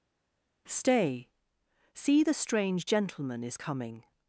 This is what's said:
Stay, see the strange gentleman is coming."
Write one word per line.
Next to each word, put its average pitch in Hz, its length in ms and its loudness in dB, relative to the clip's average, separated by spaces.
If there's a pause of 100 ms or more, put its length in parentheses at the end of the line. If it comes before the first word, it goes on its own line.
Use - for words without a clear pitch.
(680)
Stay, 160 600 0 (680)
see 294 300 4
the 311 100 4
strange 190 540 -2
gentleman 151 580 -2
is 123 160 -8
coming." 117 480 -8 (240)